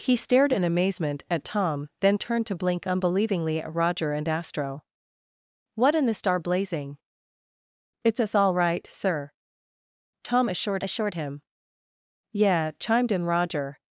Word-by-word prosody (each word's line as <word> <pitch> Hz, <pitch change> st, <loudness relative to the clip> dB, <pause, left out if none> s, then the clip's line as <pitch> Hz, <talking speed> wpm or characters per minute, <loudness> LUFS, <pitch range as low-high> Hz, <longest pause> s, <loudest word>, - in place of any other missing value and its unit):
He 255 Hz, -, +3 dB
stared 260 Hz, +4 st, +4 dB
in 200 Hz, -8 st, +2 dB
amazement 170 Hz, -4 st, 0 dB
at 170 Hz, -4 st, -1 dB
Tom, 160 Hz, -9 st, -2 dB
then 200 Hz, +1 st, +4 dB
turned 235 Hz, +2 st, -2 dB
to 200 Hz, -, -2 dB
blink 180 Hz, +1 st, -2 dB
unbelievingly 185 Hz, -3 st, 0 dB
at -, -, -9 dB
Roger 165 Hz, -2 st, 0 dB
and 150 Hz, +2 st, -3 dB
Astro. 150 Hz, -3 st, -3 dB, 0.9 s
"What 260 Hz, +6 st, +4 dB
in 310 Hz, -5 st, +2 dB
the 225 Hz, -, +1 dB
star 185 Hz, -3 st, 0 dB
blazing?" 170 Hz, -5 st, -3 dB, 1.1 s
"It's 230 Hz, 0 st, +2 dB
us 220 Hz, -3 st, 0 dB
all 200 Hz, -3 st, +4 dB
right, 175 Hz, -1 st, 0 dB
sir!" 150 Hz, -7 st, -2 dB, 0.9 s
Tom 245 Hz, 0 st, +2 dB
assured 195 Hz, +2 st, 0 dB
assured 205 Hz, 0 st, -1 dB
him. 145 Hz, -3 st, -6 dB, 0.9 s
"Yeah," 190 Hz, -7 st, +2 dB
chimed 235 Hz, +2 st, +2 dB
in 185 Hz, -4 st, 0 dB
Roger. 170 Hz, -5 st, -1 dB
180 Hz, 140 wpm, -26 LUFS, 160-210 Hz, 1.1 s, stared